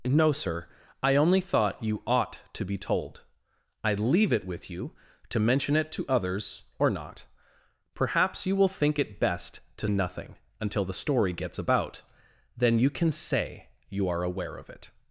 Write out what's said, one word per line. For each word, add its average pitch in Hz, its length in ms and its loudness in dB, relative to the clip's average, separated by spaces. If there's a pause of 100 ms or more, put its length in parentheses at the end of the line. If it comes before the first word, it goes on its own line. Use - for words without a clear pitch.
"No, 151 280 4
sir; 87 360 -2 (360)
I 139 120 2
only 175 260 4
thought 113 420 0
you 107 240 -2
ought 120 340 0 (120)
to - 120 -4
be 98 120 -4
told. 87 460 -4 (600)
I 107 100 2
leave 135 400 2
it 104 120 0
with 90 240 -8
you 92 260 -8 (340)
to 117 100 0
mention 131 360 2
it 151 180 0
to - 140 -4
others 98 560 0 (160)
or 147 100 4
not. 82 360 -6 (680)
Perhaps - 520 0
you 190 100 2
will 190 120 4
think 147 300 0
it 131 220 -4
best 92 400 -2 (180)
to 110 120 -2
nothing 95 480 -2 (240)
until 104 240 -2
the 92 80 -4
story 110 400 2
gets 85 260 -6
about. 92 440 -2 (540)
Then 117 220 2
you 135 120 4
can 160 220 0
say - 560 -2 (200)
you 95 200 0
are 87 140 0
aware 90 340 -4
of - 120 -14
it." - 220 -16 (200)